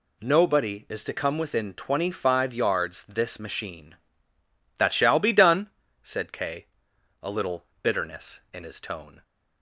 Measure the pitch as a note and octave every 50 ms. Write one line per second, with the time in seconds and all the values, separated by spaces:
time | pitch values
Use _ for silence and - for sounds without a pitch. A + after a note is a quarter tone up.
0 | _ _ _ _ G#2 B2 C#3+ D#3+ F3 E3+ D3+ D3 B2 G#2+ G2+ G#2 - _ G#2+ G#2+
1 | - - A#2 - - C#3 D3 D#3+ D#3+ D3 - A#2 G#2+ G2+ F#2+ - - - C#3 D3+
2 | E3+ F3+ F3 - - C3 B2+ C3 C3 C3 A#2+ A#2 A#2+ G#2 F#2+ F2+ F2 F2+ F#2 -
3 | - - F#2+ A2+ A#2 - - - G#2+ G#2+ - - A2 F#2+ F2 E2 D2+ D2+ - _
4 | _ _ _ _ _ _ _ _ _ _ _ _ _ _ _ - G#2+ - - -
5 | B2 A#2 B2+ D#3+ E3+ A#3 G#3 G3 F#3+ E3+ E3 F#3 G#3 - _ _ _ _ _ _
6 | _ - - G#2 F2+ - - - F#2 E2+ E2 F2 - _ _ _ _ _ _ _
7 | _ _ _ _ - G2 G#2 G#2+ G2 F#2 F2 E2+ _ _ _ _ - A#2 G2+ G2
8 | E2 E2 D#2+ - - - - - _ _ - F2+ E2+ E2 - - - - F2+ D#2+
9 | D2 D2 D#2 - _ _ _ _ _ _ _ _